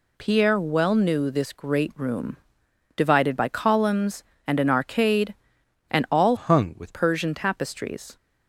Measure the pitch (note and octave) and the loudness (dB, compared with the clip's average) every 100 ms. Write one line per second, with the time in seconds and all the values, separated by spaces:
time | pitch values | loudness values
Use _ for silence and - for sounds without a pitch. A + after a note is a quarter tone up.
0 | _ _ - G#3+ G#3+ G#3+ D#3+ D#3 E3+ A3 | _ _ 0 2 4 2 0 0 2 2
1 | F#3 D#3 C#3 C#3 C3+ - C#3+ D3 D3+ - | 2 2 0 -2 -4 -8 -2 0 -2 -4
2 | C3 A2+ B1+ - _ _ _ _ _ - | -4 -4 -6 -10 _ _ _ _ _ -2
3 | D3+ C#3+ C#3 C3+ B2 - A3+ A3 G#3+ G3+ | 4 4 4 0 -4 0 0 2 2 0
4 | G3+ - _ _ - C#3+ C#3 B2+ - - | -2 -6 _ _ -4 0 2 0 0 0
5 | A3 G#3+ G#3 - _ _ _ _ _ D#3 | 2 0 -2 -8 _ _ _ _ _ -4
6 | - D3+ G3+ B3 - E3 F2+ - - - | 0 2 2 0 2 2 2 -8 -16 -2
7 | E3 E3 D#3+ D3+ G3 F#3 C#3 - - - | -2 0 -4 -4 -4 -4 -8 -8 -10 -10
8 | - - _ _ | -14 -20 _ _